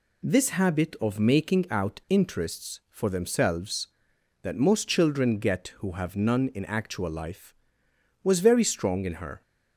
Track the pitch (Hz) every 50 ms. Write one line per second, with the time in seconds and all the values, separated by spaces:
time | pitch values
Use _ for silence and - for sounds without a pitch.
0 | _ _ _ _ - 143 175 269 269 - - 170 190 185 156 151 156 - - -
1 | 113 107 101 107 107 113 135 156 160 - 190 185 180 - 117 104 98 98 - -
2 | _ _ 190 202 180 - - - 85 82 - - - - - - _ _ _ -
3 | - 104 92 90 90 - - - 131 98 85 85 92 - - - - _ _ _
4 | _ _ _ _ _ _ _ _ - 95 80 92 131 180 220 214 - - - -
5 | 170 156 143 139 127 120 110 101 110 107 92 - _ - - - - 95 85 92
6 | 90 90 95 101 104 113 120 127 131 131 - 98 95 82 104 110 110 - - -
7 | 90 82 80 80 - 82 95 - - - _ _ _ _ _ _ _ _ _ _
8 | _ _ _ _ _ 185 190 175 180 226 240 247 226 - - - - 98 90 95
9 | 95 92 82 80 90 71 - - _ _ _ _ _ _ _